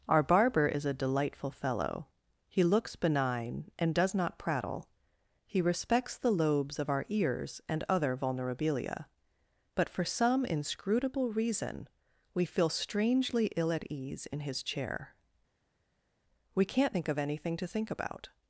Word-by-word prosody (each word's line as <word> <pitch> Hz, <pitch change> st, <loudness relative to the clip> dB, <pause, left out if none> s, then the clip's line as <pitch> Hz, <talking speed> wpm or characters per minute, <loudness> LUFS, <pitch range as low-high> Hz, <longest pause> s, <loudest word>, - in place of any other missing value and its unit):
Our 155 Hz, -1 st, +6 dB
barber 175 Hz, -, +6 dB
is 145 Hz, 0 st, -2 dB
a 140 Hz, -1 st, 0 dB
delightful 135 Hz, +1 st, -1 dB
fellow; -, -, -3 dB, 0.4 s
he 185 Hz, -, +3 dB
looks 205 Hz, +6 st, +3 dB
benign 130 Hz, -7 st, 0 dB
and 165 Hz, -2 st, +1 dB
does 185 Hz, +4 st, +3 dB
not 175 Hz, -3 st, -1 dB
prattle; -, -, -3 dB, 0.6 s
he 190 Hz, -3 st, +1 dB
respects 205 Hz, +8 st, +1 dB
the 245 Hz, -, +2 dB
lobes 150 Hz, -6 st, +1 dB
of 145 Hz, 0 st, -2 dB
our 140 Hz, -1 st, +1 dB
ears 210 Hz, -1 st, -1 dB
and 160 Hz, 0 st, -1 dB
other 150 Hz, -9 st, +2 dB
vulnerabilia. 130 Hz, +1 st, -2 dB, 0.7 s
But -, -, +2 dB
for 180 Hz, -, -2 dB
some 240 Hz, +8 st, +3 dB
inscrutable 240 Hz, -, 0 dB
reason 220 Hz, 0 st, -2 dB, 0.5 s
we 180 Hz, -1 st, +2 dB
feel 170 Hz, 0 st, +2 dB
strangely 230 Hz, +5 st, +2 dB
ill 165 Hz, 0 st, +1 dB
at 160 Hz, -2 st, -3 dB
ease 135 Hz, -2 st, -7 dB
in 140 Hz, -, -7 dB
his 135 Hz, -3 st, -4 dB
chair. -, -, -5 dB, 1.4 s
We 195 Hz, 0 st, +5 dB
can't 260 Hz, -3 st, +2 dB
think 170 Hz, -4 st, -2 dB
of 150 Hz, -1 st, 0 dB
anything 150 Hz, +3 st, -2 dB
to 180 Hz, +1 st, -5 dB
think 220 Hz, +4 st, -3 dB
about. -, -, -6 dB
165 Hz, 145 wpm, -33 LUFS, 145-210 Hz, 1.4 s, Our